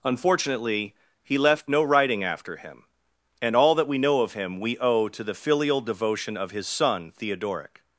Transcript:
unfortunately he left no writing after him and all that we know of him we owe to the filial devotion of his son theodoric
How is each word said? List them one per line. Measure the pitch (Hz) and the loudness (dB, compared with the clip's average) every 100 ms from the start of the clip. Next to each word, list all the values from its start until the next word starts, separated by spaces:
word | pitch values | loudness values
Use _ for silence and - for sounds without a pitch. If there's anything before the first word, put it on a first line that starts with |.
unfortunately | 135 127 180 180 139 127 117 107 104 _ _ _ | -2 0 2 2 0 -2 -2 -2 -4 _ _ _
he | _ 135 | _ 2
left | 147 151 - | 4 4 2
no | 143 | 0
writing | 147 143 135 107 | 4 4 4 0
after | 92 80 - 80 | -2 -4 -8 -12
him | 80 64 _ _ _ _ _ _ | -14 -18 _ _ _ _ _ _
and | 120 | 0
all | 117 151 | 4 6
that | 160 143 | 4 0
we | 139 | 0
know | 143 139 | 2 2
of | 107 | 0
him | 107 92 92 | -4 -6 -4
we | 110 123 | -6 -2
owe | 127 113 107 | 0 2 0
to | - | -4
the | 107 | -8
filial | 95 151 147 143 139 | -6 0 0 2 0
devotion | 113 98 110 107 - 104 | -2 -2 -2 -2 -6 -6
of | 92 | -6
his | 101 95 | -6 -8
son | - 147 95 80 | 0 0 0 -6
theodoric | _ 107 95 104 90 71 _ _ | _ -6 -4 -4 -6 -10 _ _